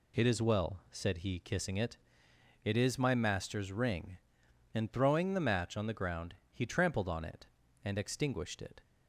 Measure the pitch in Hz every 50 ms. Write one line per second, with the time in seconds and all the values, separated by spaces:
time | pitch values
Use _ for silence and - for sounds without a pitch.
0 | _ _ - 120 113 123 117 104 113 113 110 98 85 80 92 87 - - - -
1 | - 104 92 85 87 98 92 87 _ - 101 92 - - 92 98 117 120 - _
2 | _ _ _ _ - _ _ _ - - _ _ _ 107 107 117 127 131 117 127
3 | 127 127 127 120 113 107 101 95 - - - 107 98 95 95 107 123 123 98 82
4 | - 92 92 - _ _ _ _ _ _ _ _ _ _ - 113 113 104 - 120
5 | 135 139 147 160 180 190 196 190 160 120 101 90 87 - - 104 104 - 98 -
6 | 98 90 85 82 85 85 - - _ _ _ - 123 - - - 180 175 - 123
7 | 92 90 82 82 80 - - - - _ _ _ _ _ _ _ - 101 98 104
8 | 101 - - - 147 143 123 - 78 - - - - - - - _ _ _ _
9 | _